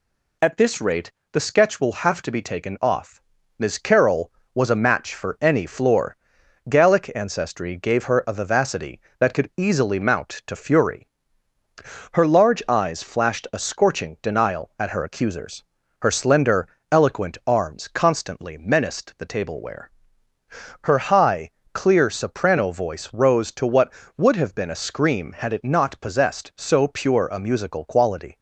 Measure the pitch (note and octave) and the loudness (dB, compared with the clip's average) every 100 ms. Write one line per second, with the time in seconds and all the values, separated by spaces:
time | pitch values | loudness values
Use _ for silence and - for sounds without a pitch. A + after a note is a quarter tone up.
0 | _ _ _ _ E3 - A3+ - G#2 E2+ | _ _ _ _ -2 2 0 2 -2 -2
1 | - _ _ D3+ - - G#3+ - B2 G#2+ | -6 _ _ -6 0 2 2 2 -4 0
2 | F3 F3+ - A#2 - F2+ F#2+ G2 B2 E2+ | -2 -2 -6 -8 -6 -8 -8 -2 -2 -2
3 | - _ _ _ _ _ G#2+ - - A3 | -6 _ _ _ _ _ -6 -4 2 4
4 | B2 E2 E2+ _ _ B2 B2+ A2 A#2+ A#2+ | 4 2 -4 _ _ -2 0 2 2 2
5 | - - F#2+ - D#3 C3+ E2 - C3 G#2+ | -2 -10 -10 0 2 2 -4 -2 2 2
6 | G#1+ - _ _ _ _ - D3 F3 F#3+ | 0 -10 _ _ _ _ 0 4 4 4
7 | - A2 G2+ - E2 - F2 F2 A2 A#2+ | 0 -8 -6 -6 -8 -6 -8 -6 0 -2
8 | B2 B2 - G#2 G2 A#2 C3 F#2 D2 A#1+ | 2 0 0 -6 0 0 0 -6 -10 -14
9 | _ _ B2+ - C3+ - F#3+ D#3+ G#2+ G2 | _ _ 0 0 -4 -2 0 2 0 0
10 | G#2 G#2+ C#2+ - - - - D#3 G#2 - | 0 -2 -4 -16 -14 -14 2 2 2 -4
11 | _ _ _ _ _ _ _ - - - | _ _ _ _ _ _ _ -20 -20 -20
12 | - - D#3+ E3 A3 A#3 - A#2 F#2 E2 | -4 0 4 6 6 2 0 0 0 -8
13 | - A#2 A#2 A2 - G2 - - G3 - | -8 0 0 -2 -10 -8 -8 2 2 2
14 | E2+ D#2+ A2 G#2+ A2 F2 - - G2+ F2+ | -10 -6 -2 0 0 -2 -10 -8 -6 -4
15 | D2+ - A#2 E2+ G1+ - _ _ _ _ | -8 -4 -4 -4 -12 -18 _ _ _ _
16 | A2+ - B2+ D3 B2 G2 E2+ _ _ D#3 | -2 0 2 2 4 0 -2 _ _ 4
17 | C#3+ - F#2 - - A#2 E2 D2 - - | 4 0 -8 -6 0 0 0 -8 -12 0
18 | E3+ D#3+ - F2+ F2+ D#2 F2 D3+ G2+ - | 0 0 -8 -12 -14 -10 0 0 0 -8
19 | - _ - A2 F#2+ D2+ A#1 G1+ - _ | -18 _ -8 -6 -6 -8 -12 -14 -18 _
20 | _ _ _ _ _ - - - - C#3 | _ _ _ _ _ -20 -20 -8 0 0
21 | - G3 D3+ F2+ D#2 _ _ - F#3+ F#3 | 4 4 4 0 -8 _ _ -2 2 4
22 | B2 - G#2 - F3+ F3 F#2+ F2 E2+ E2 | 2 -2 -10 -2 0 2 0 -4 -6 -8
23 | - G#2+ C3 A#2+ G#2+ - B2+ B2+ B2 - | -12 2 2 4 -2 -4 0 2 2 -4
24 | - - G#3+ G#3+ A#2+ - F2+ D#2+ - - | -20 0 2 2 -2 -4 -8 -8 -10 -2
25 | D#3 A2+ D#2 - A#2+ A2 B2+ E3 C3+ - | -2 -2 -6 -10 -6 -6 -2 0 -2 -6
26 | G#2 G2+ B2+ - - - - D3 C#3+ - | -6 0 0 -2 -18 -16 0 2 2 -2
27 | C3+ B2 F2+ G2 G2+ A#2+ G2 D#2+ - A#2+ | 0 0 0 -4 -4 -4 -4 -10 0 2
28 | A#2+ F#2 C#2 - | 2 -2 -12 -20